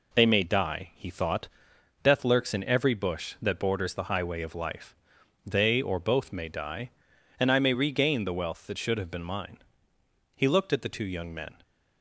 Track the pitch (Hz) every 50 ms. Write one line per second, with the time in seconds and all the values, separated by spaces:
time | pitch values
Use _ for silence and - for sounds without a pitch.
0 | _ _ - 120 117 113 110 101 90 82 104 95 90 78 76 78 87 - _ -
1 | - 90 - - 92 82 - - - - _ _ - _ _ _ _ _ _ _
2 | _ 139 143 - - 123 123 123 - - - 98 95 - 123 127 - 139 120 98
3 | 101 92 82 80 - - - - 110 104 92 - - 95 95 92 95 90 - -
4 | 87 - 101 92 87 87 87 82 82 82 - 85 82 80 - - - - _ _
5 | _ _ _ _ _ _ _ _ _ 101 - 101 104 110 117 127 123 98 95 90
6 | 85 110 123 135 - - - 90 82 80 76 78 76 76 78 98 123 123 _ _
7 | _ _ _ _ _ _ _ - 127 131 131 135 139 131 127 117 143 151 131 131
8 | 135 156 151 120 101 92 87 87 87 82 80 - - - 101 - - 117 117 110
9 | 95 82 - 87 85 85 95 101 92 - - - _ _ _ _ _ _ _ _
10 | _ _ _ _ _ _ _ _ 135 135 151 190 190 - 147 131 - 117 - -
11 | 110 95 90 85 85 85 82 80 76 - - _ _ _ _ _ _ _ _ _